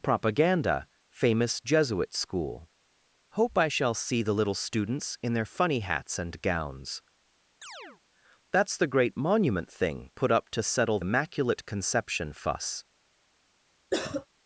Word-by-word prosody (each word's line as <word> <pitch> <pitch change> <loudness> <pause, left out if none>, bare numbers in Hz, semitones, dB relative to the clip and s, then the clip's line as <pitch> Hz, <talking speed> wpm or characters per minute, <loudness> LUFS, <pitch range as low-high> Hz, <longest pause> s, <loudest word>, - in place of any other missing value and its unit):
Propaganda, 145 - +2 0.2
famous 115 0 +2
Jesuit 130 - +2
school. 80 - -3 0.7
Hope 225 +3 +1
I 165 - +6
shall 125 -5 +1
see 115 +1 0
the 105 0 +1
little 100 -1 +1
students 110 +8 -2
in 120 -1 -1
their 115 -1 0
funny 150 - +1
hats 95 -5 -2
and 85 -2 -7
gowns. 70 -8 -3 1.5
That's 200 +2 +3
the 180 - +3
great 130 -3 +2
monument 145 - +2
thing - - -3
put - - +1
up - - +3
to - - -2
settle 110 -2 +2
Immaculate 125 - 0
Conception 95 -6 -1
fuss. - - -4
115 Hz, 120 wpm, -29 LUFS, 100-145 Hz, 1.5 s, I